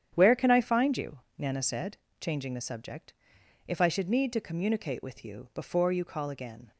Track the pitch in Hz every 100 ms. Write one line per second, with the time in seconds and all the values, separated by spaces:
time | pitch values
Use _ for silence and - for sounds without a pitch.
0 | _ - 196 247 254 247 226 233 277 233
1 | 82 - _ - 143 135 127 120 175 -
2 | _ _ - 151 135 123 - 117 - 139
3 | - _ _ _ _ _ - 135 175 175
4 | 180 247 269 233 - 165 202 220 160 127
5 | 127 - 113 104 120 - - 175 180 180
6 | 175 156 143 139 123 110 117